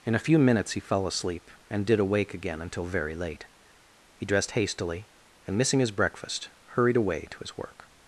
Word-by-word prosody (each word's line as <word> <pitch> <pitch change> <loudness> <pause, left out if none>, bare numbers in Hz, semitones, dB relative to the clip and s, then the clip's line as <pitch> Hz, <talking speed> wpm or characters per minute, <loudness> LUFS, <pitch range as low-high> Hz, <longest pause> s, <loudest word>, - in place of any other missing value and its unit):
In 115 -1 +1
a - - +3
few 160 +6 +5
minutes 120 -8 +5
he - - -2
fell 100 -1 -1
asleep, 85 0 -4 0.2
and 105 -2 -2
did 110 +2 +4
awake 100 0 +1
again 80 -4 -6
until 85 +1 -7
very 85 -3 -3
late. 85 -2 -8 0.7
He - - -8
dressed 100 -1 +2
hastily, 90 -1 -2 0.4
and, 95 - -3
missing 135 +1 +4
his 125 -3 +3
breakfast, 100 - -2 0.2
hurried 120 0 +3
away 115 -6 +1
to - - -12
his - - -11
work. - - -13
100 Hz, 195 wpm, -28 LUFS, 90-115 Hz, 0.7 s, few